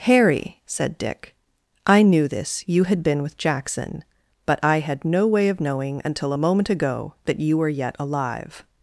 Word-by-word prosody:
"Harry," 250 Hz, 0 st, +4 dB
said -, -, -4 dB
Dick, -, -, -8 dB, 0.5 s
"I 200 Hz, +2 st, +8 dB
knew 170 Hz, -8 st, +6 dB
this -, -, -5 dB
you 180 Hz, +1 st, +3 dB
had 190 Hz, -3 st, 0 dB
been 145 Hz, -3 st, +1 dB
with 145 Hz, +2 st, -8 dB
Jackson, 145 Hz, -4 st, -3 dB, 0.4 s
but -, -, +2 dB
I 155 Hz, +1 st, +4 dB
had 145 Hz, -2 st, -6 dB
no 180 Hz, +6 st, +2 dB
way 210 Hz, -2 st, +3 dB
of 195 Hz, -3 st, -1 dB
knowing 140 Hz, -1 st, -3 dB
until 145 Hz, -2 st, -3 dB
a 140 Hz, -, -2 dB
moment 185 Hz, +7 st, +1 dB
ago 150 Hz, -5 st, -2 dB
that -, -, -2 dB
you 155 Hz, +1 st, +1 dB
were 160 Hz, -1 st, +1 dB
yet 140 Hz, -5 st, -4 dB
alive." 140 Hz, -4 st, -5 dB
155 Hz, 185 wpm, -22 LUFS, 140-185 Hz, 0.5 s, I